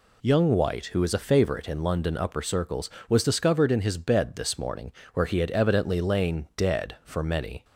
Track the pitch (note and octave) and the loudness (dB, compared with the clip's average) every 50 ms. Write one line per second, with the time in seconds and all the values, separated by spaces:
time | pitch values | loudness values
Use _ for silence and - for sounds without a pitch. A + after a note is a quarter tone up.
0 | _ _ _ _ - A#2 C#3 D#3 E3+ D#3+ B2 F2+ D2+ C#2 - B1 - - - F2+ | _ _ _ _ 2 2 4 4 4 4 4 2 2 0 -2 -6 -10 -4 0 0
1 | F2+ E2+ - F#2+ - - C#3 C#3 A#2 D2 C#2+ - - - D#2 D#2 D#2+ F2 F2+ F2 | 0 2 0 -4 0 4 4 4 4 4 0 -6 -6 -6 -6 -2 0 0 0 0
2 | D#2+ E2 E2 - F2+ - - - - - - F2+ E2 - C2+ C2 - - - - | 0 -2 -2 -2 -4 -4 -4 -6 -4 -2 -2 -2 -2 -2 -6 -6 -6 -8 -14 -18
3 | - - A2+ A2+ - C#3+ B2+ - - E3 E3 D#3 D3+ B2+ B2+ A2+ F#2+ G#2+ F2+ E2+ | -2 2 2 2 2 2 0 2 2 2 2 4 2 2 2 0 0 -2 -4 -4
4 | E2 - A#2+ G#2+ D#2 - - - - - - - B1+ B1 G#1 G1+ A#1 - _ - | 0 2 2 2 2 0 -6 -8 -6 -6 -6 -4 -6 -6 -6 -8 -12 -14 _ -18
5 | - - _ F2 E2+ - - F2 E2 D#2+ - G#2 A2+ G#2+ G2+ G2+ - F#2 F2+ F2 | -20 -6 _ -2 0 0 2 0 0 0 0 2 2 4 2 2 2 0 -2 0
6 | E2+ F#2+ G2+ G2 F#2 E2+ E2 D#2+ D2 _ _ - F#2+ F#2 D#2+ G#1+ G1+ - - - | 0 0 0 0 0 0 -2 -4 -6 _ _ -2 0 0 0 -2 -4 -8 -12 -18
7 | _ - - E2 D#2+ D#2+ E2 D#2+ B1+ G#1 B1 B1 _ _ _ | _ -8 -6 -4 -2 0 -2 -2 -4 -6 -12 -14 _ _ _